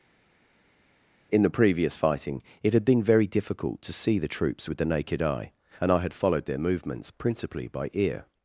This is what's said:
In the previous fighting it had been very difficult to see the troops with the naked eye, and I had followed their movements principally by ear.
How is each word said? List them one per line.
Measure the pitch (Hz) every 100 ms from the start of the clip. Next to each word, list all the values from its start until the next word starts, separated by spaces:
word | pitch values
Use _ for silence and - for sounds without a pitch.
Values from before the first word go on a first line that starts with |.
| _ _ _ _ _ _ _ _ _ _ _ _ _
In | 107
the | 98
previous | 98 110 85 78
fighting | - 80 73 - 67 - -
it | 107
had | 113
been | 104 123
very | 104 110 104
difficult | 107 - - 76 52
to | -
see | - - 104
the | 76
troops | - 78 - -
with | 76
the |
naked | 80 78 73 73
eye, | 78 64 55 _ _ -
and | 90
I | 90
had | 87
followed | - 98 80 71
their | 67 82
movements | 90 76 60 -
principally | _ 123 113 - - 62
by | 67 71
ear. | 98 95 53 - _